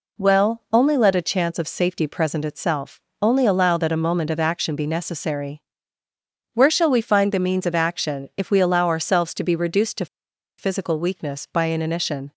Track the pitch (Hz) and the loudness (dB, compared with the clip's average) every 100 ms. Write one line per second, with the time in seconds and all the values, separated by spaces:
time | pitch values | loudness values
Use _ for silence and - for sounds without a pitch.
0 | _ - 196 196 208 233 _ 226 285 294 | _ 0 2 4 2 -2 _ 2 4 4
1 | 214 185 170 190 170 - 160 - - - | 4 2 -2 -2 -2 -4 -8 -2 -2 0
2 | 156 - 156 156 151 - 175 147 139 - | -4 0 -2 -2 -6 -4 -2 -2 -6 -16
3 | _ _ 214 262 247 185 180 170 160 160 | _ _ 0 4 2 4 2 2 0 0
4 | 165 175 156 156 160 170 - 147 151 160 | 0 0 -2 0 -2 -2 -6 -4 -2 -4
5 | - 165 175 147 143 147 _ _ _ _ | -6 -6 -6 -4 -6 -10 _ _ _ _
6 | _ _ _ _ _ 220 277 - 320 247 | _ _ _ _ _ 2 2 4 2 2
7 | - 202 202 190 180 185 175 165 165 - | 2 2 2 0 0 0 0 0 -2 -2
8 | - 143 135 - 190 196 180 180 175 165 | -6 -6 -8 -8 0 2 2 2 0 -2
9 | - 180 175 - 170 165 170 196 220 - | 0 0 0 -4 -2 0 0 0 -2 -4
10 | - _ _ _ _ _ 190 190 - 156 | -8 _ _ _ _ _ -4 -4 -4 -2
11 | 175 190 147 143 - 170 165 165 160 170 | -2 -4 -8 -8 -6 -2 -2 -2 -2 -4
12 | - 143 139 | -4 -6 -8